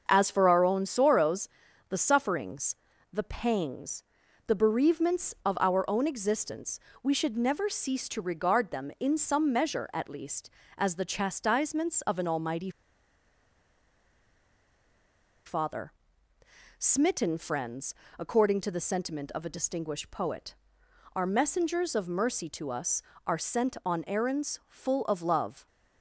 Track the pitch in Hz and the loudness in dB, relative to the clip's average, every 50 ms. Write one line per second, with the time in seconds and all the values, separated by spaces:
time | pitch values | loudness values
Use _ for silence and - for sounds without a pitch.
0 | _ - 190 196 196 - - 196 190 180 175 175 180 180 190 190 190 185 - 247 | _ 4 4 4 4 4 4 4 6 6 8 6 6 4 2 0 -2 -2 2 4
1 | 262 302 262 190 156 156 175 196 - - _ _ _ _ _ _ _ _ 190 - | 6 6 6 6 4 2 0 -2 -6 -8 _ _ _ _ _ _ _ _ -2 0
2 | - - 277 277 - 208 180 147 107 92 104 147 - - - _ _ _ _ _ | 4 4 4 4 4 0 -2 -2 -2 -8 -8 -6 -6 -6 -6 _ _ _ _ _
3 | _ _ - 190 208 _ - - - 240 226 202 170 135 120 101 80 - - - | _ _ -6 -6 -6 _ -8 -2 0 0 2 2 0 -2 -4 -8 -10 -10 -12 -12
4 | _ _ _ _ _ _ _ _ _ - 220 175 214 220 214 240 277 320 330 - | _ _ _ _ _ _ _ _ _ -2 2 4 4 4 4 4 2 2 2 2
5 | 330 349 359 359 - - - - _ 208 190 - - 185 180 185 - - 208 226 | 0 0 0 0 -2 -6 -6 -2 _ -2 2 2 2 4 4 2 2 2 0 0
6 | 269 320 277 233 190 208 214 - - - 107 110 117 - - - _ - - - | 0 0 -2 -2 0 0 0 0 -2 -4 -8 -10 -8 -10 -10 -10 _ -20 -20 -4
7 | - 269 285 - - 285 214 233 233 254 294 311 403 415 - - - 269 262 254 | 0 0 2 2 0 0 0 0 0 0 0 0 -2 -2 -2 -2 -2 -2 -2 -2
8 | - - - 220 170 180 175 156 175 175 202 240 233 180 - 131 135 143 - _ | -4 -4 -6 -4 -4 -4 -4 0 2 2 4 2 2 0 -6 -8 -8 -8 -6 _
9 | - 269 302 302 - - 285 302 311 294 240 233 311 302 - 139 110 - - - | 0 0 0 0 0 0 2 2 2 2 2 2 0 0 -2 -6 -6 -4 -6 -8
10 | - - 139 139 123 147 - - - - _ - - - - - 196 196 170 165 | -6 -6 -8 -10 -8 -6 -6 -8 -8 -10 _ -20 -20 -20 -4 -2 -2 -2 0 -2
11 | 185 - - - 202 190 - - - 226 226 262 302 294 - 311 330 339 - - | -4 -4 -2 -2 -2 -2 -2 -2 0 2 2 2 0 0 -2 -2 -2 0 -2 -2
12 | - 208 190 180 180 170 165 160 160 160 165 170 185 190 - _ _ _ _ _ | -2 -2 -2 0 0 0 0 -2 -2 -2 -4 -4 -4 -8 -10 _ _ _ _ _
13 | _ _ _ _ _ _ _ _ _ _ _ _ _ _ _ _ _ _ _ _ | _ _ _ _ _ _ _ _ _ _ _ _ _ _ _ _ _ _ _ _
14 | _ _ _ _ _ _ _ _ _ _ _ _ _ _ _ _ _ _ _ _ | _ _ _ _ _ _ _ _ _ _ _ _ _ _ _ _ _ _ _ _
15 | _ _ _ _ _ _ _ _ _ - - 160 156 156 - 113 104 151 _ _ | _ _ _ _ _ _ _ _ _ -6 -4 -2 -2 -2 -4 -6 -8 -10 _ _
16 | _ _ _ _ _ _ _ _ _ _ - - - - - _ - - - 269 | _ _ _ _ _ _ _ _ _ _ -20 -20 -20 -20 -10 _ 2 4 4 6
17 | 294 359 349 - - 175 160 165 - - 160 143 123 120 120 135 - - - _ | 4 2 4 2 0 0 0 -2 -2 -2 -2 -2 -2 -4 -6 -6 -8 -8 -10 _
18 | - - - - 170 - - 226 214 202 202 202 - 208 170 175 - - 196 180 | -20 -20 -12 -12 -10 2 4 4 6 6 4 0 0 -2 -4 -2 0 0 0 0
19 | 180 - 165 147 143 139 - 156 160 170 - 180 - - - 170 160 156 147 - | -2 -4 -6 -8 -8 -6 -8 -8 -8 -8 -4 -4 -4 -4 -2 -4 -4 -4 -6 -6
20 | - - - - 190 156 107 - _ - - _ _ _ _ _ _ _ _ _ | -8 -12 -6 -4 -4 -4 -4 -6 _ -16 -18 _ _ _ _ _ _ _ _ _
21 | - - _ 185 185 185 196 226 294 294 - 370 339 311 339 349 359 330 - 220 | -20 -8 _ -2 -2 2 2 2 2 2 2 0 0 0 0 -2 -2 0 0 -2
22 | 180 175 175 180 214 254 - - 180 151 - - 160 139 120 123 - - - - | -2 -2 -2 0 0 0 -2 -4 -6 -8 -8 -8 -6 -4 -4 -4 -2 -2 -4 -4
23 | - - - - _ - 170 156 - - - 240 247 262 - - _ 185 175 165 | -6 -10 -20 -8 _ -2 -2 0 0 0 0 0 0 -2 -4 -4 _ -2 -2 -2
24 | 156 - 196 214 233 254 269 294 294 - - - _ _ - - - 262 262 277 | -2 -4 -2 -2 0 0 -2 -2 -2 -4 -6 -8 _ _ -20 -6 -2 0 0 0
25 | - - 202 175 165 170 170 151 120 101 131 - - _ _ _ _ _ _ _ | 0 0 -2 -2 0 0 2 2 0 -2 -8 -14 -20 _ _ _ _ _ _ _